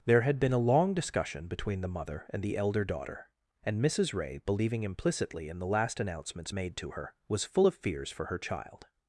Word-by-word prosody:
There 120 0 +8
had 140 +2 +2
been 130 -1 +4
a 125 - +5
long 150 +11 +6
discussion 145 - -2
between 100 +1 -4
the 90 - -3
mother 90 -4 -7
and 100 - -4
the 105 0 -2
elder 100 +1 +2
daughter; 95 - -6 0.3
and 105 +1 -1
Missus 155 +2 +3
Ray, 70 - -4
believing 110 +4 0
implicitly 95 - -2
in 90 +2 -9
the 90 - -4
last 105 +4 +1
announcements 85 0 -5
made 95 -4 -5
to - - -6
her, - - -9
was 105 -2 0
full 190 +1 +6
of 190 - +6
fears 70 -9 -4
for - - -6
her - - -4
child. - - -7
105 Hz, 210 wpm, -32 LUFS, 90-125 Hz, 0.3 s, There